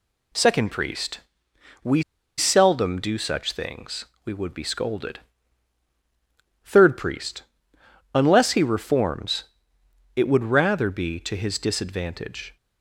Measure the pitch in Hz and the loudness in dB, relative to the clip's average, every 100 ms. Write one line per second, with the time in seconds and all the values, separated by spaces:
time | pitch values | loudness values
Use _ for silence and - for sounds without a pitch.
0 | _ _ _ - 254 - 104 - 69 - | _ _ _ 0 2 2 -2 -4 -8 -6
1 | - - _ _ _ _ - - 120 147 | -10 -10 _ _ _ _ -20 -12 0 0
2 | - _ _ - - 190 190 143 95 92 | 0 _ _ -4 2 6 6 4 0 -2
3 | 104 107 - 78 - - - - - - | -4 -4 -4 -4 -6 -8 -10 -12 -14 -14
4 | - _ - 101 90 78 76 - 117 107 | -14 _ -10 -6 -8 -6 -8 -4 -4 -4
5 | - - _ _ _ _ _ _ _ _ | -8 -12 _ _ _ _ _ _ _ _
6 | _ _ _ _ _ _ - 202 180 - | _ _ _ _ _ _ 4 8 8 6
7 | - 71 - - _ _ _ _ _ _ | -6 -6 -10 -12 _ _ _ _ _ _
8 | _ 135 143 196 247 220 135 110 - 139 | _ 2 6 6 4 0 2 0 0 0
9 | 95 - - - - _ _ _ _ _ | 0 -4 -6 -8 -10 _ _ _ _ _
10 | _ - 120 135 113 131 180 196 104 95 | _ -2 2 2 2 2 2 0 -2 -2
11 | 85 82 - 98 104 - 110 - 92 95 | -6 -6 -8 -6 -6 -4 -4 -4 -6 -6
12 | 87 85 - - - _ _ _ | -6 -8 -12 -12 -16 _ _ _